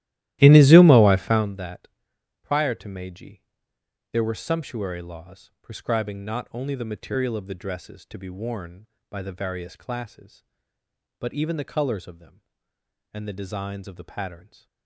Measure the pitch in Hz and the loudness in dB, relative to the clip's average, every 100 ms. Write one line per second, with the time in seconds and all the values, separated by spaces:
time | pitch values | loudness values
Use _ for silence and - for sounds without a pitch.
0 | _ _ _ _ 143 151 139 165 175 123 | _ _ _ _ 8 10 10 10 10 8
1 | 104 95 - 110 104 98 90 90 _ _ | 8 4 0 -2 -2 -8 -12 -12 _ _
2 | _ _ _ _ _ 147 147 110 101 95 | _ _ _ _ _ -4 -2 -6 -10 -10
3 | 92 87 98 104 _ _ _ _ _ _ | -12 -14 -20 -20 _ _ _ _ _ _
4 | _ 117 113 110 - 165 147 117 98 87 | _ -2 -2 -6 -6 -6 -6 -8 -6 -8
5 | 87 82 85 85 _ _ - 110 - 113 | -10 -14 -16 -20 _ _ -18 -14 -4 -2
6 | 104 101 101 113 - 120 139 135 113 107 | -2 -10 -8 -10 -10 -10 -8 -8 -8 -10
7 | - 131 127 110 95 92 95 90 - 95 | -6 -6 -4 -6 -10 -10 -8 -10 -12 -20
8 | - 98 92 92 117 110 87 90 110 _ | -18 -14 -14 -10 -8 -8 -12 -18 -20 _
9 | _ 101 95 90 95 92 87 - - 120 | _ -10 -10 -8 -8 -8 -10 -14 -10 -10
10 | 120 - 98 _ _ _ _ _ _ _ | -10 -18 -20 _ _ _ _ _ _ _
11 | _ _ 123 147 156 160 135 - 143 101 | _ _ -8 -6 -6 -6 -6 -4 -4 -6
12 | - 85 82 _ _ _ _ _ _ _ | -10 -20 -20 _ _ _ _ _ _ _
13 | _ 107 104 95 95 101 98 101 95 92 | _ -12 -12 -10 -10 -8 -10 -10 -14 -18
14 | 98 - 95 85 92 _ _ _ | -16 -12 -12 -12 -20 _ _ _